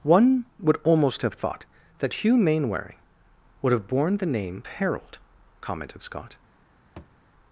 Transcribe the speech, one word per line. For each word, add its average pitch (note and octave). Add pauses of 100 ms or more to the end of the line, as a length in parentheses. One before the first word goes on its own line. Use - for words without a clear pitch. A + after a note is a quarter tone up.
"One A#3 (160)
would D#3
almost D#3
have G#2+
thought - (340)
that -
Hugh A#3+
Mainwaring D3+ (640)
would B2+
have G#2+
borne E3
the E3+
name G2
Harold," - (420)
commented D#2+
Scott. - (1160)